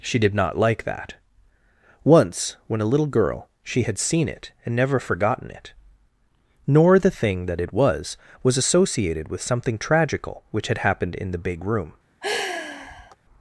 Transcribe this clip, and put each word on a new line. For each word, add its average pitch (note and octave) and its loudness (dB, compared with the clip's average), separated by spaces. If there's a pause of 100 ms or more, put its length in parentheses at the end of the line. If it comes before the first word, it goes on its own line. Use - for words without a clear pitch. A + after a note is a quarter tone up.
She - -4
did G#2 2
not G2 -2
like A2 0
that. - -8 (880)
Once, B2+ 4
when A2 -4
a G#2+ 0
little D3+ 2
girl, G2 0 (160)
she - -2
had G#2+ -4
seen D#3+ 0
it - -10 (140)
and A#2 -4
never C3 2
forgotten G#2 -2
it, - -20 (920)
nor E3 6
the F#3+ 4
thing F#2 -2
that F2 -4
it F2 -4
was F#2+ 0 (240)
was C3 2
associated G2+ 0
with - -8
something A#2+ -2
tragical - 0
which A2 -4
had A2+ -2
happened F#2 0
in F#2+ -6
the F2+ -4
big F2 -6
room. F#2+ -4 (1500)